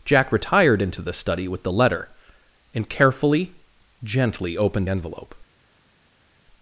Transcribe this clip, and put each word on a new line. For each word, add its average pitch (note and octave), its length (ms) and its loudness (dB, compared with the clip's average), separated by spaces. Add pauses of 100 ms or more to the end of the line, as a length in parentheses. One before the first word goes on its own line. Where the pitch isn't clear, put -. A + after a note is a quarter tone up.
Jack C3 260 2
retired B2 500 2
into F#2 200 -4
the E2 120 -6
study F#2 340 -4
with F2+ 160 -8
the F#2+ 80 -4
letter F#2+ 380 0 (640)
and A2 160 -6
carefully, D3 640 2 (480)
gently G#2 540 -2
opened G2 320 0
envelope. F2 480 -6 (1300)